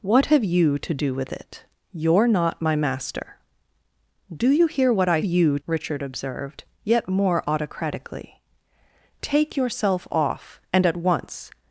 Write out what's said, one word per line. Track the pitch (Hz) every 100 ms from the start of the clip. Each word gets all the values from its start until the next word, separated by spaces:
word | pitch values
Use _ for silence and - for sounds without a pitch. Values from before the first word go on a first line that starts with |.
'What | 196 240
have | - 302
you | 202 180 160 143
to | -
do | 143 143
with | 131 135
it? | - - - _ _ _
You're | 170 160 175 240
not | 202 170 -
my | 160
master.' | 151 147 131 - - - - _ _ _ _ _ _ _ _ _
'Do | 156 254
you | 294 339
hear | - 262
what | 208 180
I | 160
you?' | 180 175 165 139 -
Richard | 165 - 143
observed, | 139 131 139 131 143 - _ _
yet | - 233 208
more | 190 196 170 -
autocratically. | 151 151 - 156 135 - - - _ _ _ _ _ _ _ _ _
'Take | - 294 302 -
yourself | 254 - 202 185 -
off, | 160 143 - - - _
and | 185 175
at | 175
once! | 170 165 - - - - _